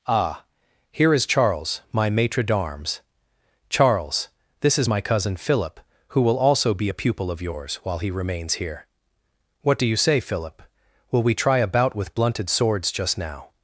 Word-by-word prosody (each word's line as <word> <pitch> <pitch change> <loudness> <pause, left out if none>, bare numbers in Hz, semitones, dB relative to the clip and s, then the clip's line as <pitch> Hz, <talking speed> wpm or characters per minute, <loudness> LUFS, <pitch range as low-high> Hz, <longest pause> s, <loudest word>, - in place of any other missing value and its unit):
"Ah! - - 0 0.5
Here 155 +1 +4
is 135 -5 +3
Charles, 85 -8 +1
my 110 -1 +1
maitre 115 +3 +1
d'armes. 85 -9 -2 0.7
"Charles, - - +2 0.3
this 145 0 +4
is 125 -4 +2
my 105 -3 +1
cousin 100 -3 -1
Philip, 80 - -2 0.3
who 135 - +2
will 115 0 +3
also 130 -4 +4
be 100 +1 -3
a 100 - -1
pupil 95 -5 -3
of 85 0 -7
yours 85 -5 -6
while 85 -3 -4
he 100 +3 -4
remains 90 -3 -3
here. - - -8 0.8
"What 140 -1 +2
do 125 - +2
you 110 -1 +1
say, 145 +2 +4
Philip? 80 -6 -7 0.5
Will 125 -2 +2
we 120 -1 +3
try 130 +3 +2
a 120 - +2
bout 120 +5 +2
with 100 -4 -6
blunted 115 -4 -1
swords 105 -8 +2
just 95 -2 -1
now?" 75 -6 -9
105 Hz, 175 wpm, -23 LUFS, 90-120 Hz, 0.8 s, Here